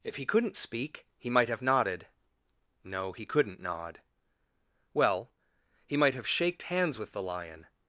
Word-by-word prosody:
If - - -7
he 140 - -6
couldn't 220 - +2
speak, 125 +6 -6
he 120 - -7
might 120 -1 +5
have 115 +2 -2
nodded 130 0 +2 0.8
no, 95 0 -5
he 105 +4 -11
couldn't 105 -11 +1
nod. 85 -1 -7 0.9
Well, - - +3 0.6
he 145 - -2
might 140 -2 +6
have 125 - -7
shaked 175 0 +2
hands 175 -7 +1
with 105 - -8
the - - -5
Lion 85 -3 -7
120 Hz, 160 wpm, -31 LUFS, 95-145 Hz, 0.9 s, might